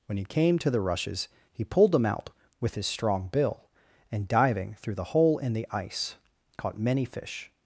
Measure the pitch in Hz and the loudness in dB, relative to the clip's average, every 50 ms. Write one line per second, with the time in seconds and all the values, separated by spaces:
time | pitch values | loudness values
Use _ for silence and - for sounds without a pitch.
0 | _ - 104 98 95 - - 151 160 170 175 165 - 147 123 113 95 92 87 - | _ -4 -4 -4 -4 -2 0 2 4 4 4 2 2 0 0 2 0 0 -2 -2
1 | - 101 95 92 - - _ _ _ _ _ - 110 - - 185 208 214 175 - | -4 -6 -6 -6 -8 -10 _ _ _ _ _ -8 -8 -2 4 6 6 6 6 2
2 | 113 104 104 - - - _ _ _ _ _ _ 123 113 - 107 101 - - - | 2 2 0 -2 -6 -14 _ _ _ _ _ _ -4 -4 -4 -4 -6 -6 -6 -2
3 | 117 110 98 95 92 92 - 139 147 117 - - _ _ _ _ _ _ _ _ | 0 0 0 0 -2 -2 0 0 0 0 -2 -6 _ _ _ _ _ _ _ _
4 | _ _ 123 107 101 92 - 110 131 135 110 95 95 104 107 - - 117 101 95 | _ _ -6 -6 -2 2 4 4 4 4 2 -2 -4 -8 -10 -10 -8 -6 -6 -6
5 | 90 - - 160 165 160 156 - 139 123 110 110 113 - - 104 92 - - - | -6 0 4 4 4 6 4 2 0 -2 -2 -2 -4 -4 -4 -6 -6 -6 -8 -8
6 | - - - _ _ _ _ _ _ _ _ - - 98 - 107 110 123 131 135 | -8 -8 -10 _ _ _ _ _ _ _ _ -6 -6 -6 -4 -2 0 0 0 0
7 | 127 - - - - - - - - - _ _ _ | -2 -4 -6 -12 -10 -10 -12 -12 -14 -16 _ _ _